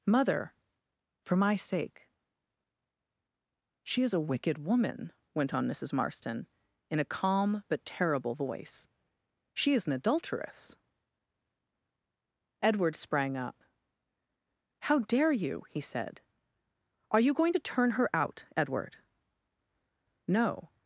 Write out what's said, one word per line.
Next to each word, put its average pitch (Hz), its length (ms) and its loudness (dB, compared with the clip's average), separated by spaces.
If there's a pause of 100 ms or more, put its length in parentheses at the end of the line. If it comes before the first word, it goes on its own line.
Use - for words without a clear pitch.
'Mother! 214 480 2 (680)
For - 120 0
my 202 200 4
sake!' - 520 -6 (1800)
'She - 200 0
is 247 100 2
a 160 120 2
wicked 147 320 0
woman,' 165 540 0 (220)
went 143 200 0
on 127 140 0
Missus 127 240 -4
Marston, 123 560 -4 (420)
in 151 100 0
a - 160 -4
calm 202 520 0
but - 180 -4
terrible 139 480 0
voice; - 540 -8 (680)
'she - 200 2
is 240 140 2
an 151 60 0
adulteress.' - 840 -2 (1900)
Edward 202 320 2
sprang 139 400 -2
up. 127 260 -6 (1200)
'How 294 160 4
dare 269 340 2
you!' 175 360 -2
he 151 120 -6
said. - 400 -8 (920)
'Are 220 100 6
you 269 120 4
going 330 200 2
to 339 80 0
turn 247 320 2
her 226 240 0
out, - 300 -2 (100)
Edward?' - 420 -2 (1300)
'No.' 196 420 0 (160)